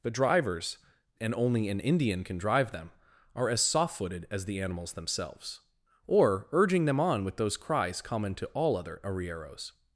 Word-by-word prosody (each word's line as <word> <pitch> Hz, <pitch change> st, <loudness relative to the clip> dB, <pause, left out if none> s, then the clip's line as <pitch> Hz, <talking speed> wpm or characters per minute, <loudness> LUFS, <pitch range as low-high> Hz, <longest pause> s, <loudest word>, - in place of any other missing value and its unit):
The 120 Hz, -, -4 dB
drivers, 110 Hz, -9 st, +1 dB, 0.4 s
and 115 Hz, +1 st, -2 dB
only 120 Hz, -3 st, +1 dB
an 100 Hz, 0 st, -2 dB
Indian 120 Hz, -, +1 dB
can 90 Hz, -1 st, -7 dB
drive 110 Hz, +5 st, +2 dB
them, 85 Hz, -4 st, -11 dB, 0.4 s
are -, -, 0 dB
as 120 Hz, -3 st, +3 dB
soft 165 Hz, +2 st, +3 dB
footed 90 Hz, -3 st, -7 dB
as 100 Hz, -2 st, -4 dB
the 100 Hz, -1 st, -5 dB
animals 90 Hz, -3 st, -5 dB
themselves, 80 Hz, -, -5 dB, 0.5 s
or 95 Hz, +1 st, +4 dB
urging 185 Hz, 0 st, +5 dB
them 140 Hz, -1 st, +2 dB
on 105 Hz, -9 st, +2 dB
with 95 Hz, 0 st, -6 dB
those 105 Hz, -2 st, 0 dB
cries 90 Hz, +1 st, -1 dB
common 105 Hz, -4 st, -4 dB
to -, -, -7 dB
all -, -, +1 dB
other -, -, -8 dB
arrieros. 90 Hz, -5 st, -7 dB
100 Hz, 175 wpm, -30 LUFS, 90-120 Hz, 0.5 s, urging